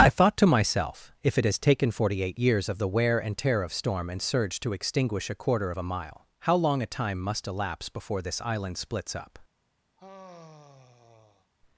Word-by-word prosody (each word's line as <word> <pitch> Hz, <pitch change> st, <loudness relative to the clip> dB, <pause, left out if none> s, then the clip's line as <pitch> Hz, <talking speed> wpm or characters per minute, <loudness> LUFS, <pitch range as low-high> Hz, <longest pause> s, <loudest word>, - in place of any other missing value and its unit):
I -, -, +11 dB
thought 190 Hz, +3 st, +5 dB
to 205 Hz, -, +8 dB
myself 120 Hz, -, +2 dB
if -, -, +1 dB
it 130 Hz, -, +4 dB
has 105 Hz, -, +2 dB
taken 140 Hz, -3 st, +4 dB
forty 100 Hz, -3 st, 0 dB
eight 95 Hz, +5 st, -5 dB
years 120 Hz, -6 st, +2 dB
of 100 Hz, -, -4 dB
the 100 Hz, -, 0 dB
wear 115 Hz, +4 st, +2 dB
and 110 Hz, -2 st, -5 dB
tear 120 Hz, -6 st, +1 dB
of 85 Hz, -, -8 dB
storm 90 Hz, -2 st, -2 dB
and 90 Hz, +1 st, -7 dB
surge 115 Hz, -9 st, 0 dB
to 120 Hz, -, -3 dB
extinguish 105 Hz, 0 st, -1 dB
a -, -, -5 dB
quarter 110 Hz, -8 st, -1 dB
of 90 Hz, +1 st, -6 dB
a -, -, -4 dB
mile, 90 Hz, -4 st, -8 dB
how 170 Hz, -, +3 dB
long 145 Hz, -7 st, +2 dB
a -, -, -3 dB
time 100 Hz, -3 st, -4 dB
must 105 Hz, +3 st, -4 dB
elapse 100 Hz, -3 st, -5 dB
before 95 Hz, -, -6 dB
this 90 Hz, +5 st, -5 dB
island 100 Hz, -7 st, -4 dB
splits -, -, -5 dB
up? -, -, -13 dB
105 Hz, 195 wpm, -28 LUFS, 95-125 Hz, -, I